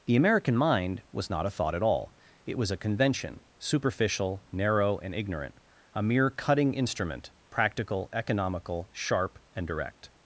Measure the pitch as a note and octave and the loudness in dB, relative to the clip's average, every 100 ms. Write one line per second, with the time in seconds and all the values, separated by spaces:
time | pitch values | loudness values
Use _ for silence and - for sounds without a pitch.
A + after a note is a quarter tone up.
0 | - A#2+ F#3 A3 - A#2 D#3+ A2+ F2+ F#2 | 4 4 6 4 4 4 4 2 0 -6
1 | - - - D#2+ F#2 - D#2 E2+ A2 D2+ | -8 -8 -4 -2 -2 0 -2 2 2 0
2 | G1+ - - _ - - G2+ F#2+ G#2+ G#2 | -2 -16 -20 _ -8 -4 -2 -2 -2 2
3 | C3+ B2+ D2+ - - _ - D3+ C#3 - | 2 2 -6 -12 -20 _ -2 0 0 0
4 | G#2+ - F#2+ F#2+ - F#2+ G#2 G#2+ G2+ G2+ | 0 2 -2 -4 -8 -2 2 4 2 0
5 | F#2+ F2+ G2+ E2 C#2 - _ - _ G#2 | -4 -6 -4 -6 -8 -12 _ -20 _ -2
6 | G#2+ B2 C3+ - - C#3+ C#3 C3 B2 - | 2 4 2 0 2 4 4 2 -2 -2
7 | F2+ B1+ - _ _ - G#2+ - A2 G2 | -4 -6 -12 _ _ 0 0 0 -4 -4
8 | - A#2 - G#2 F#2 F2+ - F2 F2 - | -2 -6 -2 0 0 -4 -4 -6 -6 -10
9 | - G2+ F#2 - _ - E2+ D#2 C#2 - | -2 0 0 -6 _ -8 -4 -4 -6 -10
10 | - _ | -20 _